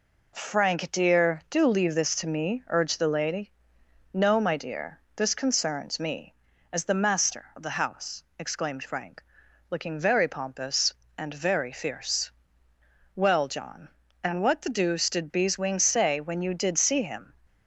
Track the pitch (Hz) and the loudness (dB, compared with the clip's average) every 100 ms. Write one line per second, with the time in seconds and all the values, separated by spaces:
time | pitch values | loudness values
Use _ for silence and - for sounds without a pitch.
0 | _ _ _ - - 208 196 175 175 185 | _ _ _ -14 -2 2 2 2 -2 2
1 | 180 175 170 160 _ 311 294 196 175 160 | 4 6 4 0 _ 4 4 4 2 2
2 | 156 - 165 156 160 247 - 170 160 - | 0 -2 -2 -2 -2 -4 0 0 0 0
3 | 160 151 151 185 208 _ _ _ _ - | 0 2 0 -4 -8 _ _ _ _ -20
4 | _ 190 202 220 202 156 - 78 78 - | _ 2 4 4 2 0 -4 -8 -8 -14
5 | _ - 214 - 269 - 160 143 - - | _ -4 -2 0 0 0 0 -4 -6 -6
6 | 160 135 - _ _ _ _ 175 - 190 | -4 -6 -10 _ _ _ _ -6 0 2
7 | 208 190 - - - - 156 165 139 92 | 4 2 0 -4 -16 -12 -8 -2 -2 -4
8 | - - _ - 165 - 156 131 - 139 | -12 -14 _ -12 -8 -4 -4 -4 -6 -8
9 | - - _ - - _ _ 165 170 156 | -8 -20 _ -20 -20 _ _ -6 -4 0
10 | 180 240 165 151 135 131 135 - - - | 2 4 2 -2 -8 -6 -4 0 -2 -4
11 | _ - 151 147 170 185 127 135 151 123 | _ -8 -8 -2 0 2 0 -4 -6 -6
12 | - - - _ _ _ _ _ _ _ | -4 -4 -4 _ _ _ _ _ _ _
13 | _ - 196 170 139 147 64 53 160 _ | _ 0 4 4 0 -4 -10 -16 -20 _
14 | _ _ 180 180 208 320 311 214 175 170 | _ _ -4 0 2 0 -2 0 0 2
15 | - 180 156 180 190 190 190 190 - 240 | 0 -2 -2 0 0 0 -2 2 2 4
16 | 175 147 151 170 180 180 196 165 - 277 | 2 2 -2 -4 -2 0 0 2 2 0
17 | 175 107 - _ _ _ | -2 -8 -12 _ _ _